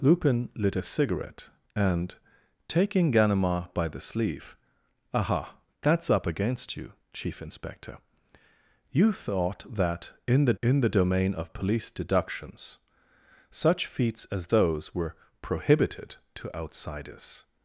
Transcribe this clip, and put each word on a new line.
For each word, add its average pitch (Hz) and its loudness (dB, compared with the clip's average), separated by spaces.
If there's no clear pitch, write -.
Lupin 135 4
lit 101 0
a 95 0
cigarette - -4
and, 90 0
taking 180 2
Ganimard 98 2
by 85 0
the 80 -8
sleeve: - -4
"Aha, 95 -2
that's 160 2
up 101 2
against 98 -4
you, 65 -12
chief - -8
inspector! - -12
You 202 4
thought 95 -2
that, 87 -2
in 139 4
the 120 4
in 131 4
the 113 2
domain 95 2
of - -8
police 107 -2
deductions, - -4
such - 2
feats - -2
as 92 -6
those 85 2
were 82 -4
prohibited - 0
to - -10
outsiders! - -10